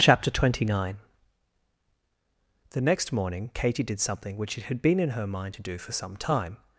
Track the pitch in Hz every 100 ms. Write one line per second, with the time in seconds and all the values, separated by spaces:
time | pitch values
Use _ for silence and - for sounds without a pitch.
0 | - 123 - - 131 - 110 101 92 98
1 | _ _ _ _ _ _ _ _ _ _
2 | _ _ _ _ _ _ _ 135 131 185
3 | - 113 92 90 110 - 123 120 113 104
4 | - 98 104 101 104 - - 123 151 185
5 | 165 120 101 95 95 98 98 87 - -
6 | 92 101 - 139 85 107 _